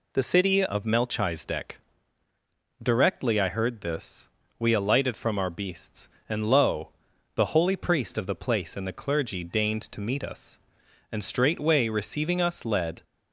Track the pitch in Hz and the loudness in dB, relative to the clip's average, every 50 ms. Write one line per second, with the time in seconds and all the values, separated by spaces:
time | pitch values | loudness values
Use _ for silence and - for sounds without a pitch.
0 | _ _ _ 135 123 - - 180 180 196 190 196 196 - - 104 98 110 110 117 | _ _ _ -2 0 4 4 4 4 6 4 2 2 2 -2 -2 2 2 2 2
1 | 123 - - - 104 90 85 80 - - 82 76 - - - - _ _ _ _ | 2 2 0 0 0 0 0 -4 -4 -4 -4 -4 -4 -8 -16 -18 _ _ _ _
2 | _ _ _ _ _ _ _ _ _ _ _ _ _ _ _ _ 113 120 117 117 | _ _ _ _ _ _ _ _ _ _ _ _ _ _ _ _ 0 2 4 4
3 | 143 180 - _ - 123 110 104 98 90 82 113 110 123 120 107 - 85 - - | 4 2 2 _ -2 0 2 2 2 2 0 0 0 -2 -2 -4 -4 -4 -4 -4
4 | - - - - - _ _ _ _ _ _ _ 117 117 113 104 98 101 113 135 | -6 -10 -14 -14 -18 _ _ _ _ _ _ _ 2 2 2 2 4 4 2 4
5 | 135 131 113 - - 117 107 101 95 92 87 - 101 95 87 - - - - - | 2 0 -4 -2 -2 -2 0 0 0 -2 -2 -4 -6 -8 -8 -10 -16 -16 -16 -16
6 | - - _ _ _ - 110 107 107 107 123 143 135 104 85 78 78 - _ _ | -16 -16 _ _ _ -4 -4 -2 2 4 4 4 4 4 0 -2 -6 -10 _ _
7 | _ _ _ _ _ _ _ - 107 - - 160 170 185 196 - - - 175 156 | _ _ _ _ _ _ _ 0 0 4 4 2 4 4 -2 -2 0 0 0 0
8 | 110 - - 117 95 95 95 - - - 117 104 85 - - 101 95 95 90 - | 0 -2 -4 -4 -2 -2 -6 -4 0 0 0 0 -2 -4 -8 -6 -4 -6 -6 -6
9 | - - 143 151 135 117 101 90 87 87 - 107 107 107 110 110 - - - - | -4 -2 0 0 -2 -2 -4 -6 -6 -2 -2 0 0 0 -2 -4 -6 -8 -8 -6
10 | 101 107 131 143 - - - - - - - _ _ _ _ _ _ _ _ _ | -4 -4 -4 -4 -6 -8 -8 -10 -10 -12 -12 _ _ _ _ _ _ _ _ _
11 | _ _ - 107 104 - - - 123 143 170 - 143 156 160 143 120 113 110 107 | _ _ -4 -4 -4 -2 2 2 2 2 2 0 2 2 2 4 2 2 0 -2
12 | 101 - - 147 151 156 180 180 175 175 - - - 117 110 95 85 82 80 - | -2 -2 -4 -2 -2 -2 0 0 0 -2 -2 -4 -2 0 0 2 0 -2 -4 -8
13 | _ _ _ _ _ _ | _ _ _ _ _ _